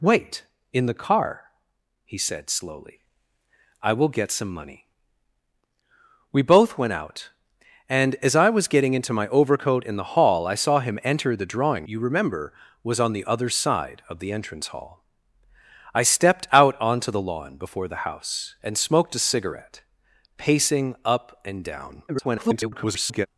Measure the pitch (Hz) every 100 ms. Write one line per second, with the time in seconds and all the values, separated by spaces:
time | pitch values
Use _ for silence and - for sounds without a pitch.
0 | 170 226 - - _ _ _ 127 123 117
1 | - 214 - - _ _ _ _ _ _
2 | _ 98 - 78 71 - 87 76 - _
3 | _ _ _ _ _ _ _ _ 107 110
4 | 151 117 101 - 104 85 71 - _ _
5 | _ _ _ _ _ _ _ _ _ _
6 | _ _ _ 139 131 185 226 - 117 87
7 | 76 - - _ _ _ _ _ _ 131
8 | 135 127 139 156 196 220 180 147 135 131
9 | 127 110 104 131 139 143 143 127 120 101
10 | 92 165 139 87 87 104 - 147 123 107
11 | 127 147 135 110 95 110 151 110 78 107
12 | 123 160 196 85 73 _ - _ 113 120
13 | 117 104 95 113 123 - 151 104 69 -
14 | - 82 95 107 104 78 - 65 - 85
15 | _ _ _ _ _ _ _ - - 113
16 | 120 - 175 185 - 139 143 - 113 123
17 | 120 104 95 80 71 67 87 95 92 85
18 | - 73 - - - - - 107 - 160
19 | 170 120 - 123 98 - - - _ _
20 | _ _ _ - - 147 - 147 131 120
21 | 113 120 - - 98 98 87 71 69 -
22 | - 143 131 113 226 117 110 104 107 101
23 | - 110 98